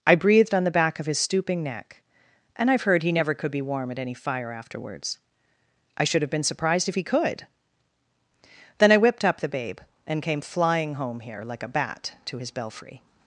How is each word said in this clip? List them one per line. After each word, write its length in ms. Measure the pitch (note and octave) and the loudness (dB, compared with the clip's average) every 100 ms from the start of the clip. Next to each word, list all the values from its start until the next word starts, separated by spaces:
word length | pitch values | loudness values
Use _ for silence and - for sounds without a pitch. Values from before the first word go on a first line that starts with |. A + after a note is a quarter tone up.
I 100 | - | 6
breathed 380 | E3+ G3+ A3 G#3+ | 6 8 6 6
on 100 | F#3+ | 2
the 80 | F3+ | 2
back 280 | E3+ D#3+ - | 2 0 -2
of 60 | |
his 140 | D#3 D3 | -4 -4
stooping 440 | - F#3+ F#3 F3 | 0 -2 0 -4
neck 380 | D3+ A2+ - - _ _ _ _ _ | -4 -8 -12 -20 _ _ _ _ _
and 140 | - A#3+ | -2 2
I've 140 | C4 | 2
heard 200 | G3+ F3 | 4 2
he 80 | E3 | 4
never 220 | E3+ D3+ | 0 0
could 180 | D3 D3+ | -2 -4
be 100 | C#3+ | -4
warm 300 | C3+ C#3 B2+ | -4 -4 -4
at 80 | B2+ | -6
any 140 | B2+ | -8
fire 380 | B2+ - B2+ A#2+ | -6 -6 -4 -6
afterwards. 680 | A#2 A#2 A2+ A2 D#2+ - - _ _ _ _ _ _ _ - | -10 -12 -12 -10 -10 -10 -12 _ _ _ _ _ _ _ -4
I 60 | |
should 180 | D#3 E3 | 0 0
have 100 | D3 | 0
been 120 | D#3 | -2
surprised 440 | D3 C#3+ D#3+ F3+ - | -4 -4 -2 0 0
if 60 | |
he 80 | F#3+ | -4
could! 420 | E3+ C#4 E4+ - - _ _ _ _ _ _ _ _ _ - - - _ | -2 0 0 -6 -14 _ _ _ _ _ _ _ _ _ -20 -20 -20 _
Then 140 | G#3 | 6
I 60 | G#3+ | 8
whipped 260 | A#3 A#3 | 6 4
up 180 | F#3+ - | 0 0
the 100 | D3+ | -4
babe, 300 | C#3 A#2 F2+ - _ - | -4 -6 -10 -18 _ -6
and 140 | D#3 | -4
came 200 | D#3+ D3 | -2 -4
flying 540 | - F3 E3 E3 D3+ | -4 0 2 2 -2
home 240 | C#3+ C3 A#2 | -4 -6 -8
here 240 | A#2 G#2 | -10 -12
like 200 | A2+ A#2+ | -10 -8
a 40 | A#2 | -4
bat 460 | D3+ B2 - - - | -4 -4 -6 -14 -14
to 140 | - B2 | -12 -10
his 140 | B2 | -10
belfry. 500 | C3 A2 - - C3 _ _ | -8 -10 -12 -18 -20 _ _